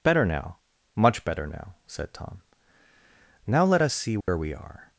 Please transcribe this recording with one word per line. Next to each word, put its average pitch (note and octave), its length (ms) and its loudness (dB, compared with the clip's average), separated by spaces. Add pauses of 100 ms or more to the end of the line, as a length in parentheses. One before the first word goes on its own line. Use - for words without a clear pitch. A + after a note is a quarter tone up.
"Better D#3+ 220 4
now, D#2+ 320 -4 (380)
much A2 280 4
better D#2+ 220 -4
now," D2+ 300 -14 (100)
said - 280 -10
Tom; - 280 -16 (1040)
"now C#3+ 180 4
let F#3 200 4
us D3 100 2
see - 240 -4
where F#2 220 -2
we D#2 160 -4
are." - 320 -18 (120)